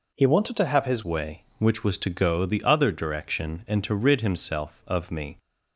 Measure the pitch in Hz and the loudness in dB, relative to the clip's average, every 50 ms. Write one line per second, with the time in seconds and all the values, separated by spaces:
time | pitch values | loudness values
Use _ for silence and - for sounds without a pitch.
0 | _ _ _ - 139 127 143 196 214 - 240 - 185 131 139 143 - 127 127 110 | _ _ _ 2 4 6 6 4 2 0 -2 -2 -2 2 2 0 2 2 -2 -2
1 | 101 85 82 78 76 78 80 - _ _ _ _ 110 110 110 - - 104 95 - | -2 -4 -4 -4 -4 -6 -8 -14 _ _ _ _ 2 2 2 2 -2 -2 -2 0
2 | - 95 87 - 98 87 82 85 92 90 104 101 - - 147 151 147 110 82 - | -4 -6 0 2 2 2 2 0 0 0 -2 0 2 2 2 4 2 0 0 -2
3 | 82 78 76 76 - - - - 80 78 80 85 - - 107 104 - - 107 101 | -4 -4 -4 -6 -6 -6 -6 -6 -4 -6 -6 -8 -4 -2 -2 -2 0 -2 -4 0
4 | 113 139 143 127 107 101 90 85 - - 78 76 76 76 _ _ _ - 92 87 | 2 2 2 2 2 -2 0 0 -2 -2 -2 -4 -4 -8 _ _ _ -2 -2 -2
5 | 85 - 82 78 73 73 73 - _ _ _ _ _ _ _ | -2 -4 -6 -6 -6 -8 -10 -16 _ _ _ _ _ _ _